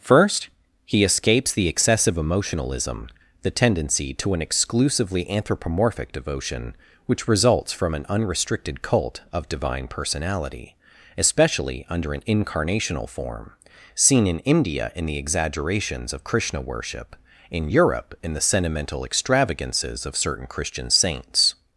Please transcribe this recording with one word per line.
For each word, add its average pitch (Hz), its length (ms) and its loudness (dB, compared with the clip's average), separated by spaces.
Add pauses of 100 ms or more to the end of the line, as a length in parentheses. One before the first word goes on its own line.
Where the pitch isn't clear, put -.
First, - 480 4 (340)
he 104 200 4
escapes 113 500 4
the 98 140 2
excessive 104 500 2
emotionalism, 67 880 -2 (360)
the 92 80 -2
tendency 78 640 0
to - 180 -2
an 82 80 0
exclusively 95 880 0
anthropomorphic 101 880 -2
devotion, 65 600 -6 (320)
which - 220 -2
results 107 460 4
from 85 200 -2
an 73 140 -6
unrestricted 104 760 -4
cult 73 380 -2 (140)
of 87 160 -4
Divine 65 380 -4
Personality, 73 880 -6 (440)
especially 67 720 2
under 78 240 -2
an 69 80 -6
incarnational 90 880 0
form; 57 420 -10 (420)
seen 120 320 6
in 82 140 2
India 87 560 2
in 85 80 -2
the 76 140 -2
exaggerations 78 960 -2
of 67 100 -10
Krishna - 380 -2
worship, - 520 -10 (360)
in 80 180 -2
Europe 92 560 2
in 82 120 -4
the 71 120 -2
sentimental 78 580 0
extravagances 71 1000 -2
of 71 100 -8
certain 65 300 -4
Christian - 460 -6
saints. - 640 2 (200)